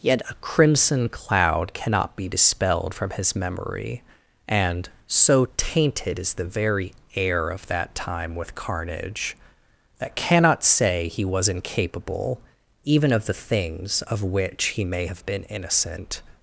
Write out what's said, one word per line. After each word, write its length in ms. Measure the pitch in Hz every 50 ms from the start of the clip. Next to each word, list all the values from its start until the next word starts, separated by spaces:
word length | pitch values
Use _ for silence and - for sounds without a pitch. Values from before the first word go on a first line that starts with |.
Yet 200 | - 127 131 123 - -
a 40 | - -
crimson 680 | - - - - 156 151 151 139 - - 151 131 120 117
cloud 640 | - - - - 107 95 90 82 78 80 85 92 -
cannot 420 | - - 113 107 95 - - -
be 120 | - 95
dispelled 680 | 92 92 92 - - - - 95 92 87 85 87 90 -
from 180 | - 98 95
his 240 | - - 92 - -
memory, 680 | 98 92 90 90 95 - 90 92 95 104 110 120 120 _ - - _ _ _ _ _ _
and, 420 | - 107 104 95 87 87 90 90 - - - _
so 420 | - - - - - 139 131 127 - -
tainted 600 | - - - - 165 156 143 - - - 92 80
is 160 | 71 92 - -
the 100 | - 90
very 520 | 90 - 110 107 107 104 98 92 90 - - _ _ -
air 340 | 98 95 92 87 87 80 82
of 180 | 87 95 -
that 260 | - 90 85 - - -
time 420 | - - - 87 85 82 82 82
with 200 | 85 82 - -
carnage, 800 | - - - 95 82 82 82 82 - 85 95 107 - - - - _ - - _ _ _ _ _ _ _ _ _ _
that 160 | 123 - -
cannot 480 | - - - 170 170 165 165 147 - -
say 440 | - - - 123 98 90 87 85
he 160 | 82 - - 101
was 240 | 95 92 95 92
incapable 920 | 104 90 90 - - - - 92 82 - 90 - - 82 87 98 123 127 - - _ _ _ _ _ _ _ _
even 300 | 147 151 151 151 143 123
of 140 | 110 110
the 60 | - -
things 680 | - - - 117 107 90 82 80 82 92 104 - - -
of 200 | - 113 101 98
which 420 | 92 92 98 92 90 - - -
he 160 | - - - 101
may 220 | 87 90 90 87
have 220 | 87 92 - -
been 160 | - 98 98 -
innocent. 760 | - 107 101 90 - - - - 85 82 - 95 - - - - - - _